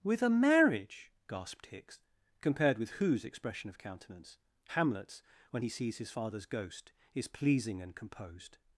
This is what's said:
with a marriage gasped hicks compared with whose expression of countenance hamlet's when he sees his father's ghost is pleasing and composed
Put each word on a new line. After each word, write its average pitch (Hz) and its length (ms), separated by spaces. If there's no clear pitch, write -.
with 220 200
a 247 60
marriage 240 800
gasped - 400
hicks - 340
compared 143 360
with 110 140
whose 170 320
expression - 460
of 92 80
countenance 92 600
hamlet's 123 520
when 120 140
he 120 80
sees 117 300
his 113 120
father's 107 360
ghost - 480
is 123 140
pleasing 117 540
and 90 140
composed 90 640